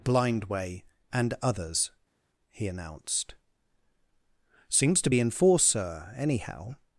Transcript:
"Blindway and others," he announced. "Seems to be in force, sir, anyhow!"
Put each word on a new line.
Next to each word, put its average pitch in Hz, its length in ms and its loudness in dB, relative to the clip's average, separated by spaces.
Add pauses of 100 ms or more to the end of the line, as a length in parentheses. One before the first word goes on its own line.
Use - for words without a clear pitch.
"Blindway 104 800 0 (280)
and 120 300 0
others," 92 500 -2 (560)
he 107 200 -6
announced. 85 680 -8 (1300)
"Seems 165 340 2
to 143 80 0
be 127 140 4
in 117 100 2
force, 180 320 6
sir, 90 540 -2
anyhow!" 127 580 -4 (240)